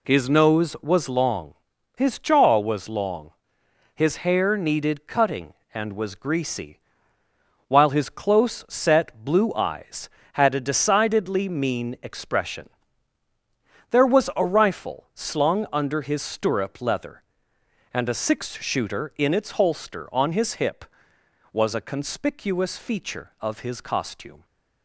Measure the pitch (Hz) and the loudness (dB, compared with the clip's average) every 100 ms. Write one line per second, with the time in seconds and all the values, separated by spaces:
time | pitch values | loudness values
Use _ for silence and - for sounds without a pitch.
0 | - 135 123 151 156 156 170 - 143 175 | 2 2 4 4 6 4 0 -6 0 0
1 | 143 127 127 101 73 _ _ _ _ - | 2 0 2 0 -6 _ _ _ _ -2
2 | 269 - - 302 196 110 107 104 - 110 | -2 -2 2 6 6 4 2 -4 -4 -4
3 | 98 85 76 _ _ _ _ _ _ - | -2 -6 -12 _ _ _ _ _ _ -2
4 | 156 - 180 180 190 208 160 147 151 151 | -2 0 0 0 0 0 0 0 -2 -4
5 | - - 214 113 78 _ _ 110 107 98 | -6 0 0 -2 -10 _ _ -8 -6 -4
6 | 107 95 135 165 156 - 76 73 _ _ | -6 -6 -4 -2 -4 -8 -10 -16 _ _
7 | _ _ _ _ _ _ _ 135 151 147 | _ _ _ _ _ _ _ 4 6 2
8 | 139 - - 214 240 - - - - 156 | -2 -4 2 4 4 -4 -14 -4 4 4
9 | 170 107 117 175 220 - 90 76 - - | 2 -10 0 2 2 -2 -4 -4 -14 -16
10 | - _ _ - 139 135 131 131 - 202 | -18 _ _ 2 2 2 -2 -2 2 2
11 | 226 220 185 190 196 165 135 120 120 127 | 4 0 0 -4 -2 -2 -2 -2 -6 -8
12 | 117 - - 110 87 - - _ _ _ | -12 -14 -2 -2 -2 -12 -16 _ _ _
13 | _ _ _ _ _ _ _ _ _ 240 | _ _ _ _ _ _ _ _ _ 4
14 | 262 262 220 - 180 202 214 - - 67 | 6 6 2 -2 2 4 4 0 -10 -14
15 | _ - - 156 147 196 214 147 143 151 | _ -14 -6 0 2 2 -2 -2 -2 -4
16 | 135 147 - - 190 113 95 - 123 98 | -4 -6 -6 -4 -2 0 -2 -4 -2 -2
17 | 73 - _ _ _ _ _ _ _ 123 | -6 -18 _ _ _ _ _ _ _ -4
18 | 120 117 - 311 - - - 139 104 104 | -2 -2 0 -2 -2 -10 -4 -2 -2 -4
19 | 147 - 143 180 - - 185 151 - 87 | -6 -2 0 0 -2 0 0 0 -10 -14
20 | 73 127 143 170 226 - 123 - - _ | -6 0 0 0 -4 -2 -4 -4 -20 _
21 | _ _ _ _ _ 107 110 110 - 139 | _ _ _ _ _ 0 0 0 -6 -8
22 | 139 - 294 - 202 180 185 - - 208 | -8 -6 -6 -4 -4 -2 -4 -6 -6 -6
23 | - - - _ 110 110 120 123 - 107 | -6 -12 -14 _ -8 -6 -8 -8 -4 -4
24 | 85 - 76 73 _ _ _ _ | -4 -14 -18 -20 _ _ _ _